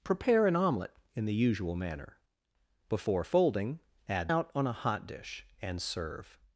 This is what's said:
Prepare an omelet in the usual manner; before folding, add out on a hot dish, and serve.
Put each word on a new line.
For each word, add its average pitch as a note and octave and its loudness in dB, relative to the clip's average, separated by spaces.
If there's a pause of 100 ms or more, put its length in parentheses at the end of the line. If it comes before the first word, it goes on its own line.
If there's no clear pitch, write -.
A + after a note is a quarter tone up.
Prepare A3 4
an F3 4
omelet E3 0 (180)
in A2 -2
the G#2+ 0
usual G#2 2
manner; - -6 (720)
before F#2 0
folding, C#3 2 (280)
add F#2 -2
out E3 0
on C#3 0
a A#2+ -2
hot G#2+ -2
dish, - -14 (140)
and F2+ -4
serve. - -8 (180)